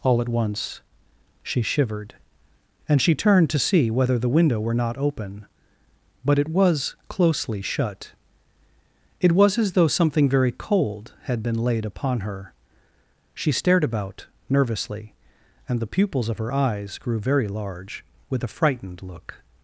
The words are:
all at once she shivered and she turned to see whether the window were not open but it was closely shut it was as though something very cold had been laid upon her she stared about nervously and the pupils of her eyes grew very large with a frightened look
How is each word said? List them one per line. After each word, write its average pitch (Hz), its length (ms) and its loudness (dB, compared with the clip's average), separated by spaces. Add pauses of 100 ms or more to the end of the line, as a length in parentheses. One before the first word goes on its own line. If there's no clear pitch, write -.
all 120 180 2
at 120 80 -4
once 110 520 -4 (600)
she - 180 -2
shivered 107 540 -2 (760)
and 147 120 6
she 165 120 4
turned 185 380 4
to 143 80 0
see 123 320 2
whether 123 260 2
the 120 120 0
window 143 300 2
were 113 140 -2
not 120 240 -2
open 107 480 -6 (800)
but 143 140 4
it 147 100 -2
was 170 460 0 (120)
closely 151 540 0
shut - 500 -4 (1080)
it 180 120 4
was 196 260 4
as 208 160 0
though 170 140 4
something 147 420 2
very 127 220 2
cold 110 640 -2 (100)
had 117 200 -4
been 113 200 -2
laid 117 220 -2
upon 123 360 -4
her 101 320 -8 (840)
she - 160 -2
stared 180 320 2
about 107 440 -4 (220)
nervously 113 640 -2 (560)
and 120 100 0
the 110 80 -2
pupils 139 420 0
of 113 100 -4
her 113 140 -4
eyes 110 460 -2
grew 113 220 -2
very 127 280 0
large 98 560 -8 (260)
with 127 140 -2
a 117 100 -8
frightened 117 500 -2
look 90 400 -14 (200)